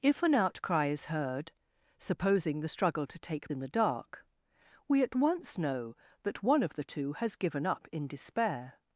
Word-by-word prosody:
If 285 +4 +4
an 335 -3 +6
outcry 180 - +3
is 145 0 -2
heard, 150 0 -3 0.5
supposing 175 -6 +1
the 160 - -2
struggle 155 -2 +1
to 170 - -12
take 155 -2 -5
in 145 -4 -4
the 135 - -5
dark, 225 - 0 0.6
we 275 -2 +5
at 255 - -2
once 310 +7 +2
know 130 -9 -3 0.3
that 205 0 -3
one 270 +4 +5
of - - -3
the 145 - -4
two 145 0 -3
has 230 +6 -2
given 150 -6 -1
up - - -1
in 150 -3 -4
despair. 140 - -2
160 Hz, 180 wpm, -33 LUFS, 145-225 Hz, 0.6 s, an